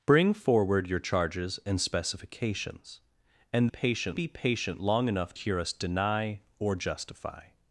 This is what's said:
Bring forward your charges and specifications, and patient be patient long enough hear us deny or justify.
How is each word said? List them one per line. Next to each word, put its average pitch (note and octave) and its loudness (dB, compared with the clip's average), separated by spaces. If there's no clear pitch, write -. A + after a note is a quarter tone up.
Bring E3+ 8
forward G2 2
your F2+ 0
charges F2+ -2
and G2 0
specifications, - -6
and A#2+ 4
patient A#2 -2
be E3+ -2
patient A2 -2
long G#2+ 2
enough F#2+ -2
hear F#2+ -2
us E2+ -2
deny G#2 -2
or G#2 0
justify. - -8